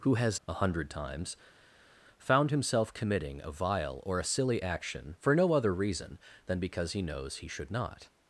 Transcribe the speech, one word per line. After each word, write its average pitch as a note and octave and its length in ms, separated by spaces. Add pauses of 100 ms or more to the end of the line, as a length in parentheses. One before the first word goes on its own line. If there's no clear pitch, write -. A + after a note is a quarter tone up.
Who B2 140
has A2+ 320
a E2 60
hundred E2 380
times, D2+ 460 (840)
found C#3 320
himself B2 420
committing D#2 480
a - 80
vile D#2 560
or F#2 140
a F2+ 40
silly B2+ 380
action, E2+ 560
for C#3 160
no F3 180
other A#2+ 220
reason F#2+ 460 (260)
than F#2 140
because F2 320
he G2+ 100
knows C#2 360
he E2 100
should D2+ 240
not? - 380 (200)